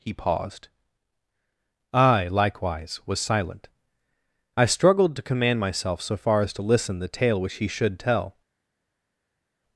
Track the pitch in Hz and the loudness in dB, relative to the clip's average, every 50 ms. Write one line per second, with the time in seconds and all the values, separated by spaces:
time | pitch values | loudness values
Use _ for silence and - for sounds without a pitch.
0 | _ 117 98 - - 92 82 - - 101 - - - _ _ _ _ _ _ _ | _ -8 -10 -4 -2 -2 -2 -2 -4 -8 -12 -18 -20 _ _ _ _ _ _ _
1 | _ _ _ _ _ _ _ _ _ _ _ _ _ _ _ _ _ _ - 127 | _ _ _ _ _ _ _ _ _ _ _ _ _ _ _ _ _ _ 2 4
2 | 131 131 120 101 90 87 92 101 101 104 - - 95 90 82 78 78 - - - | 4 4 4 4 0 0 2 2 2 2 0 -2 -4 -4 -4 -4 -8 -12 -14 -14
3 | _ - 98 - - - 113 107 92 90 90 98 - _ _ _ _ _ _ _ | _ -6 -4 -4 -2 0 0 0 0 -4 -8 -14 -20 _ _ _ _ _ _ _
4 | _ _ _ _ _ _ _ _ _ _ _ - 123 110 - - - 180 196 196 | _ _ _ _ _ _ _ _ _ _ _ 2 2 2 2 4 6 6 6 6
5 | 190 175 143 131 - - 131 123 120 120 120 113 101 95 90 - - 95 87 - | 2 2 0 -4 -6 -4 -2 0 2 2 2 2 0 -2 -2 -4 -4 -4 -4 -4
6 | - - 110 95 - 117 107 104 104 101 - - 98 104 120 117 - - 98 90 | -4 -6 -6 -2 0 2 2 2 2 0 -4 -6 2 2 2 2 2 -4 -6 -6
7 | 90 90 - - 123 120 107 95 92 95 - - 110 98 - - 120 104 95 - | -6 -8 -4 0 0 2 2 0 -2 -4 -4 -4 -4 -4 -2 -2 -2 -2 -2 -4
8 | - 120 120 104 90 98 _ _ _ _ _ _ _ _ _ _ _ _ _ _ | -2 -2 -2 -2 -2 -6 _ _ _ _ _ _ _ _ _ _ _ _ _ _
9 | _ _ _ _ _ _ _ _ _ _ _ _ _ _ _ | _ _ _ _ _ _ _ _ _ _ _ _ _ _ _